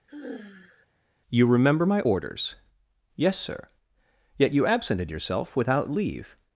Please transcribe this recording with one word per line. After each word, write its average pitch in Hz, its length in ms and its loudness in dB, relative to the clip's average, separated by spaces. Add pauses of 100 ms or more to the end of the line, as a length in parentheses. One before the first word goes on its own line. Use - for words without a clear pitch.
(1300)
"You 120 160 6
remember 139 400 4
my 202 160 0
orders?" - 560 -2 (580)
"Yes, 180 240 0
sir." - 300 -10 (720)
"Yet 131 120 4
you 143 160 2
absented 92 460 -2
yourself - 440 -6
without 127 320 0
leave." 139 480 -6 (200)